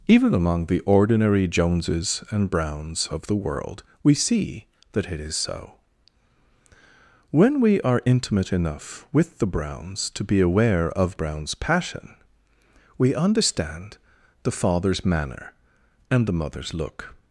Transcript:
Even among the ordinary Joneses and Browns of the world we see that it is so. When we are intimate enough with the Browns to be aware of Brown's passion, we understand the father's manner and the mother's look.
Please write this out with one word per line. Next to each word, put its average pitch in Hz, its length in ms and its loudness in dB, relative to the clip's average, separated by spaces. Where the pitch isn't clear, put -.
Even 240 260 6
among 85 320 2
the 90 160 0
ordinary 101 640 4
Joneses 85 840 0
and 104 180 0
Browns 78 580 -4
of 78 200 -8
the 104 80 0
world 76 480 -6
we 147 100 6
see - 540 -2
that 98 180 -4
it 80 80 -6
is 76 180 -8
so. - 380 -8
When 254 320 4
we 214 200 4
are 123 240 2
intimate 120 480 2
enough 82 600 -4
with 156 260 0
the 110 80 0
Browns 80 640 -8
to - 140 -8
be 98 160 2
aware 90 500 2
of 92 260 -2
Brown's 76 400 -8
passion, - 600 -4
we 131 160 2
understand 104 840 -2
the 127 80 -2
father's 92 540 0
manner 78 480 -2
and 123 160 2
the 104 80 -2
mother's 73 400 -6
look. - 440 -10